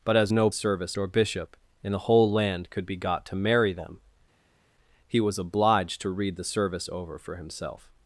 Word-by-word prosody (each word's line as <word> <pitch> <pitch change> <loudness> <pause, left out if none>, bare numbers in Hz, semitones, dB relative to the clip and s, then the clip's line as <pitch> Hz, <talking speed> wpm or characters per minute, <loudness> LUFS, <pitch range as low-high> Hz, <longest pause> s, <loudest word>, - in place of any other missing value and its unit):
But 110 0 +3
as 110 -1 +4
no 110 -1 +5
service 95 -4 -2
or 100 -1 -2
bishop 110 +3 -1 0.3
in 100 - -5
the 100 0 -3
whole 115 -2 +6
land 100 -5 0
could 100 0 -6
be 95 +1 -7
got 90 -1 -3
to - - -9
marry 105 +1 +3
them, 90 - -13 1.1
he 120 - +2
was 105 -2 0
obliged 95 -1 +2
to 100 - -3
read 95 -1 -4
the 90 - -9
service 95 -4 -2
over 90 -2 -9
for - - -11
himself. - - -11
100 Hz, 195 wpm, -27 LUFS, 90-110 Hz, 1.1 s, whole